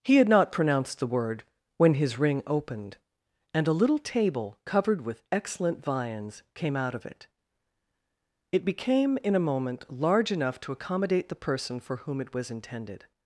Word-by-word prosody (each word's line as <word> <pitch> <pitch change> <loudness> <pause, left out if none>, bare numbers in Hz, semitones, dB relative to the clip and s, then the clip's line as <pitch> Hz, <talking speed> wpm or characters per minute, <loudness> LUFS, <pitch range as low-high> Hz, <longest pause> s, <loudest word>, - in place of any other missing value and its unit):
He 265 +1 +6
had 260 -2 +9
not 210 -4 +7
pronounced 140 -5 +1
the 130 - -1
word 115 -3 -2 0.3
when 165 -2 +7
his 135 -5 0
ring 145 -1 +2
opened, 125 -9 -4 0.6
and 160 0 +1
a 160 - +4
little 255 - +4
table 180 - -1
covered 200 -1 +2
with 115 -1 -8
excellent 185 -3 -2
viands 115 -7 -5
came 150 -5 -3
out 130 -2 -2
of 120 - -10
it. - - -15 1.2
It 185 0 +1
became 260 +8 +2
in 205 -1 +2
a - - +5
moment 130 -7 -3
large 185 - +2
enough 130 -9 -1
to - - -8
accommodate 185 +6 -1
the 175 - -7
person 135 -5 -4
for 130 +1 -7
whom 140 +1 -7
it 130 - -8
was 125 -1 -5
intended. 115 -3 -11
145 Hz, 170 wpm, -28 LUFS, 125-185 Hz, 1.2 s, had